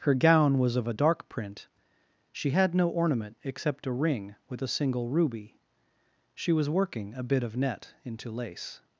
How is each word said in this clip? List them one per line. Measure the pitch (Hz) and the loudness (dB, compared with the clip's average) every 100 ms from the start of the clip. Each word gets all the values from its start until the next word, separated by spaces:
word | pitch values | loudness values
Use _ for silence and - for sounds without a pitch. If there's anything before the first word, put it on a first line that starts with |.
Her | - | 2
gown | 131 160 165 147 135 | 4 6 6 6 4
was | 127 | 2
of | 120 113 | 0 -2
a | |
dark | 110 147 165 - | 0 0 0 -6
print; | - 104 104 - _ _ _ _ _ _ | -8 -8 -10 -20 _ _ _ _ _ _
she | - 143 | -6 0
had | 151 185 | 2 2
no | 175 175 | 2 2
ornament | 170 165 123 104 - | 2 2 0 -2 -8
except | 139 131 156 135 135 | -10 -4 -4 -2 -4
a | |
ring | 123 160 123 98 107 _ | 0 0 0 -4 -14 _
with | 123 | -6
a | 127 | -6
single | - 143 123 120 | -2 0 0 -2
ruby. | 151 156 113 104 _ _ _ _ _ _ _ _ | 0 0 -2 -12 _ _ _ _ _ _ _ _
She | - - | -6 0
was | 160 147 | 2 2
working | 170 190 113 101 | 0 0 -4 -8
a | 123 | -8
bit | 123 135 | 0 0
of | 117 | 0
net | 117 135 101 - _ | -2 -2 -4 -12 _
into | 120 113 120 | -12 -10 -8
lace. | 113 113 - - - _ | -6 -8 -10 -14 -16 _